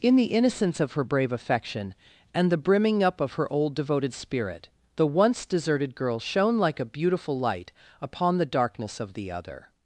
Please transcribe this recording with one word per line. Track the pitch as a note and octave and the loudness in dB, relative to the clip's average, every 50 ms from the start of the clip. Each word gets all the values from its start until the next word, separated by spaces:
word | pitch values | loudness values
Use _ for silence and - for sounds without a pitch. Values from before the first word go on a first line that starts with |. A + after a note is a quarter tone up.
In | - A#3+ B3+ | 4 6 4
the | C4 A#3+ F#3 - | 4 4 4 2
innocence | A3+ A#3+ B3+ - - G#3+ F3+ D#3+ - | 2 2 2 2 2 0 0 2 0
of | D#3 C3 - | -2 -2 0
her | D3 C3+ | -4 -2
brave | - D3 C3+ C3 B2 | 0 2 2 2 0
affection, | B2 A#2 - - C3 A#2 - - - A#2 G2+ F#2+ F#2+ _ _ - - _ _ _ - | -2 -4 0 0 -2 -2 -2 -6 -6 -6 -6 -6 -10 _ _ -20 -20 _ _ _ 0
and | E3+ F3+ F3+ | 2 2 2
the | F3 | 2
brimming | D#3+ C#3+ F#3 G3 G#3 G#3+ A3 G#3+ G#3 F#3+ | 2 4 2 4 4 4 2 2 4 2
up | F3+ - - | 2 2 0
of | D3+ B2+ - | -4 -4 -2
her | - D#3 - C#3+ | -4 -4 -2 0
old | D3 D3+ D3+ C#3 | 0 0 0 -2
devoted | D3+ C#3+ C#3 D3+ C#3 C3 C3+ - | -4 -2 0 0 0 0 -2 -6
spirit, | - - _ - B2+ A2 F#2+ E2 E2 - - _ _ _ _ _ | -10 -10 _ -4 -4 -2 -4 -6 -10 -14 -20 _ _ _ _ _
the | - D#3+ | 0 0
once | D3 C#3+ F3 G3+ A#3+ A#3+ - - | 2 4 4 4 4 2 -2 -4
deserted | _ F#3+ E3+ D3 D#3+ D3+ C3+ C#3+ C3+ B2 | _ -4 -2 0 0 0 0 0 -4 -4
girl | - C3 B2 A#2 | -4 -2 -2 -2
shone | A2+ - - - G3 G3 A3+ A#3 | -2 -6 -2 0 2 2 2 2
like | A3+ F#3+ D#3+ - - | 2 0 0 0 -4
a | B2+ | -8
beautiful | A2+ - D3 D#3+ F3+ F#3 F3 - - C#3+ | -8 -4 -2 0 0 0 0 -2 -4 -4
light | B2+ B2+ A#2 G2 F2+ F2+ - _ _ - - - _ | 0 0 -2 -2 -4 -8 -14 _ _ -20 -20 -14 _
upon | - C3 - - F3+ F3 F3+ F3+ | -14 -12 -4 0 0 2 2 2
the | E3+ C3+ | 0 0
darkness | - C3+ A#2+ A#2 _ - A2+ G#2 - - | 2 0 0 0 _ -6 -8 -8 -6 -8
of | A2+ G2+ F#2 | -10 -8 -8
the | A2 G2+ F#2 | -10 -8 -6
other. | F2 F2+ F2 D#2+ C#2 C2 - _ _ _ _ | -8 -8 -8 -10 -14 -14 -16 _ _ _ _